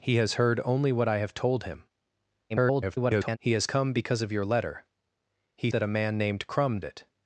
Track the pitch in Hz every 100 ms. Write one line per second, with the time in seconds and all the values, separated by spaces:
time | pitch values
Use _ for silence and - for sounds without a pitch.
0 | - 117 110 - 120 117 - 131 143 120
1 | 113 107 104 - 127 127 - 76 - _
2 | _ _ _ _ _ 113 127 139 98 127
3 | 123 110 98 113 123 113 - 139 135 123
4 | - 120 107 104 98 117 87 76 _ _
5 | _ _ _ _ _ _ 120 113 104 107
6 | 107 107 104 101 - - 139 107 78 -
7 | - _